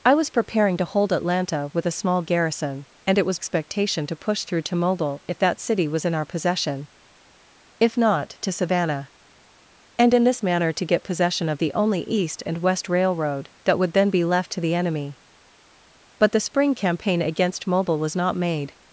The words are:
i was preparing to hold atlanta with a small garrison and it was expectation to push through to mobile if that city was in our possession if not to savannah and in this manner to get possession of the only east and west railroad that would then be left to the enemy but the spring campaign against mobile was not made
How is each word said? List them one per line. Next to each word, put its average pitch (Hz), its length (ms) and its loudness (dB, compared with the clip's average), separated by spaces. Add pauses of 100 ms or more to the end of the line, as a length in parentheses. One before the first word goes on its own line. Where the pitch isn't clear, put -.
i 262 120 6
was 311 160 0
preparing 214 460 2
to 180 80 0
hold 202 280 0
atlanta 175 600 -2
with 170 120 0
a 175 60 0
small 180 320 -2
garrison 160 640 -2 (180)
and 196 140 2
it 175 60 2
was 185 140 -2
expectation 170 720 -4
to 160 100 -6
push - 280 -4
through 165 180 -2
to - 120 -6
mobile 175 540 -2
if 175 100 -4
that 185 220 0
city 185 260 0
was 151 160 -2
in 170 120 0
our 156 100 -2
possession 156 640 -4 (920)
if 233 160 2
not 208 480 0
to 185 100 -4
savannah 165 580 -2 (880)
and 240 160 6
in 240 80 4
this 247 220 2
manner 175 280 2
to 165 140 -4
get 165 160 0
possession 175 460 -2
of 151 100 -2
the 160 160 0
only 208 300 0
east 190 420 -2
and 165 120 -4
west 185 300 0
railroad 170 640 0 (140)
that 175 120 4
would 175 180 0
then 196 160 4
be 180 140 2
left 180 280 0
to - 80 -6
the 165 160 0
enemy 156 420 -4 (1040)
but 214 100 4
the 220 80 0
spring 277 380 0
campaign 175 440 0
against 175 460 -2
mobile 180 320 0
was 156 160 -2
not 180 220 0
made 165 380 -2 (180)